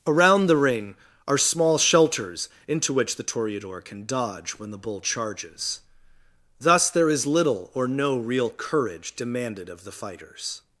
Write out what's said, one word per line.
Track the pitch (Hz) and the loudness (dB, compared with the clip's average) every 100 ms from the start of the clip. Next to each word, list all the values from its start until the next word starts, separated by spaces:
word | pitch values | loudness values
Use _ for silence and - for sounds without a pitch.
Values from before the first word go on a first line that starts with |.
| - | 2
Around | 151 180 196 190 | 6 8 6 6
the | 151 | 4
ring | 139 117 101 - - _ - | 4 0 -8 -16 -20 _ -2
are | 139 | 0
small | - 165 160 151 | 2 2 2 4
shelters | - 170 156 - 95 85 - _ - | 6 6 6 2 -6 -10 -12 _ -6
into | 156 - | -4 0
which | 131 117 - | 0 0 -4
the | |
toreador | - 120 110 104 98 90 | -6 -4 -4 -6 -10 -14
can | - 101 | -14 -14
dodge | 107 131 117 90 85 | -6 -4 -4 -6 -12
when | - 107 | -12 -12
the | 101 | -10
bull | 110 98 | -10 -6
charges. | - 123 110 98 82 76 - - _ - - - _ _ _ _ | -6 -4 -4 -8 -14 -10 -8 -8 _ -20 -20 -20 _ _ _ _
Thus | 151 175 - | 2 4 4
there | 175 160 | 2 2
is | 147 131 | 2 2
little | 160 156 104 90 | 2 2 0 -6
or | 131 127 | -4 -2
no | 139 143 127 | 0 0 -2
real | 113 127 117 | -2 -2 -2
courage | - - 156 113 82 - | -4 -4 -2 -2 -6 -14
demanded | - 120 123 120 98 90 | -10 -6 -4 -6 -8 -12
of | 87 | -14
the | 98 | -16
fighters. | - 107 87 - - - - _ _ | -12 -12 -14 -18 -12 -12 -12 _ _